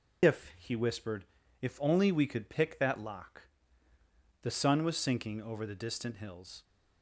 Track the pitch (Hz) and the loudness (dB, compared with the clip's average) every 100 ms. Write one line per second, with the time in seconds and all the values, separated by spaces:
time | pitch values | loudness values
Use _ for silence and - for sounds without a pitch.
0 | _ _ 170 - - - - 117 117 - | _ _ 4 4 -10 -20 -6 0 0 -2
1 | 113 107 - _ _ _ 127 - 147 175 | -6 -6 -8 _ _ _ -8 -2 2 4
2 | 202 165 139 120 101 - 160 - 131 127 | 4 4 2 0 -4 0 0 2 0 0
3 | 107 98 - - - _ _ _ _ _ | -6 -10 -14 -20 -20 _ _ _ _ _
4 | _ _ _ _ 120 - 139 143 165 160 | _ _ _ _ -6 0 2 4 2 -2
5 | - 120 110 107 107 110 110 98 113 - | 0 0 -2 -8 -6 -6 -6 -6 -8 -6
6 | 120 104 104 90 92 - _ _ _ _ | -8 -8 -12 -12 -16 -20 _ _ _ _